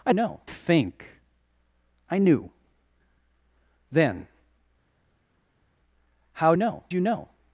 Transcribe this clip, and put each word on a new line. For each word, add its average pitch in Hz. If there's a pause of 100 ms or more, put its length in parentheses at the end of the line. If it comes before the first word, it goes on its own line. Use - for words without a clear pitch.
"I -
know 190
think. - (1040)
I 175
knew." 175 (1400)
"Then... 117 (2000)
how 165
know 196
you 180
know?" 175 (240)